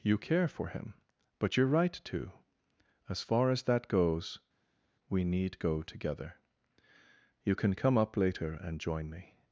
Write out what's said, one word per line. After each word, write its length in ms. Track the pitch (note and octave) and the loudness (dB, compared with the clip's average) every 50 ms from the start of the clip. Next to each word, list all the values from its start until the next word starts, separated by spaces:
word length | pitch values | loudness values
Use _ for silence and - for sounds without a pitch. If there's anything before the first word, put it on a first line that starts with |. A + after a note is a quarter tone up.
| - | 4
You 140 | G#2+ G#2 | 2 2
care 300 | G2+ - - D#3+ F3+ F3+ | 2 2 0 0 2 2
for 220 | D3+ - - F2 - | 0 -2 -6 -8 -6
him, 260 | - - - - - _ _ _ _ _ _ _ _ _ | -8 -10 -10 -12 -16 _ _ _ _ _ _ _ _ _
but 180 | A2 G2 - | -2 0 2
you're 80 | B2+ C3 | 2 4
right 280 | C3 C#3+ D#3+ F3 F3+ F3 - _ | 4 4 2 2 0 -2 -6 _
to. 260 | - - D#2+ B1 - - - _ _ _ _ _ _ _ _ _ _ _ _ _ - | -8 -6 -6 -6 -8 -12 -18 _ _ _ _ _ _ _ _ _ _ _ _ _ -8
As 140 | - - - | -8 -8 -2
far 280 | - A2+ A#2 B2+ C3 | 0 2 2 4 2
as 120 | C3 A#2+ - | 0 0 2
that 240 | - A#2+ A#2+ - | 2 0 0 0
goes, 520 | - - F#2+ F2 E2 D#2+ E2 E2 - - - _ _ _ _ _ _ _ _ _ _ _ _ _ _ | 2 4 4 4 4 2 0 -4 -8 -14 -14 _ _ _ _ _ _ _ _ _ _ _ _ _ _
we 140 | G2 F#2+ F2+ | 0 0 2
need 340 | F2 F2+ F#2 F#2 F#2 - _ | 2 0 0 0 -2 -4 _
go 240 | - E2+ D#2+ D#2 | -2 0 0 -2
together; 540 | D#2+ - - - - D#2 D2+ - - D#2+ - _ _ _ _ _ _ _ _ _ _ _ _ - - _ _ _ _ _ _ _ _ | -4 -8 -12 -6 -4 -4 -4 -4 -8 -14 -14 _ _ _ _ _ _ _ _ _ _ _ _ -20 -20 _ _ _ _ _ _ _ _
you 120 | G2+ F#2+ | 0 0
can 180 | - - G2+ F#2+ | 2 2 0 0
come 240 | - - C3 C3 A2+ | 2 2 2 4 4
up 180 | A2 - - | 2 2 2
later 360 | G#2 F#2+ F#2 F2+ - E2+ D#2+ | 2 2 2 0 -2 -6 -6
and 280 | D#2+ - - E2+ E2 D#2+ | -6 -8 -8 -8 -8 -4
join 300 | - E2+ D#2+ D#2+ D#2 D#2 | -4 -4 -4 -2 -4 -8
me." 280 | D#2+ F2 F#2 - _ _ _ _ | -10 -14 -16 -20 _ _ _ _